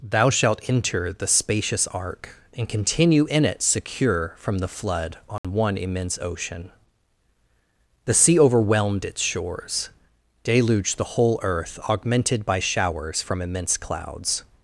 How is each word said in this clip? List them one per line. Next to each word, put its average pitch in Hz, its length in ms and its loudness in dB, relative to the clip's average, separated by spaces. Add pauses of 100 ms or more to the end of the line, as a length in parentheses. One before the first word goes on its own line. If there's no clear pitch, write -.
"'Thou 110 280 4
shalt - 360 0
enter 95 460 0
the - 140 -6
spacious - 600 0
ark, - 480 -8 (200)
and 117 120 -4
continue 151 600 4
in 151 180 2
it - 160 -2
secure 92 760 0
from 104 200 -2
the 92 100 0
Flood 85 500 -4 (120)
on 101 240 -8
one 104 240 2
immense 92 420 -4
ocean.'... 90 520 -8 (1300)
The 120 100 0
sea 170 240 6
overwhelmed 107 680 4
its - 160 -8
shores, - 680 -6 (520)
deluged 113 540 2
the - 200 -4
whole 117 260 2
earth, 85 440 -4
augmented 117 580 0
by 95 140 0
showers 80 640 -2
from 90 200 -4
immense 90 340 -4
clouds." 82 680 -8 (200)